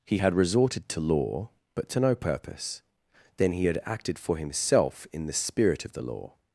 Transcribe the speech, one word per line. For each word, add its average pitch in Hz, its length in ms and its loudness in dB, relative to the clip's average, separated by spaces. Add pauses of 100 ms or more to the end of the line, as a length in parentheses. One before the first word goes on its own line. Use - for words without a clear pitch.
He 101 140 0
had 92 180 4
resorted 92 540 2
to - 120 -4
law, 78 500 0 (240)
but - 140 -6
to 131 100 -2
no 127 160 2
purpose. - 680 -6 (540)
Then 92 160 4
he 90 140 0
had 85 200 2
acted 110 340 -4
for 85 180 -2
himself 76 760 0
in 80 140 -6
the 76 60 -6
spirit - 520 0
of - 100 -14
the 60 100 -8
law. 55 320 -10 (200)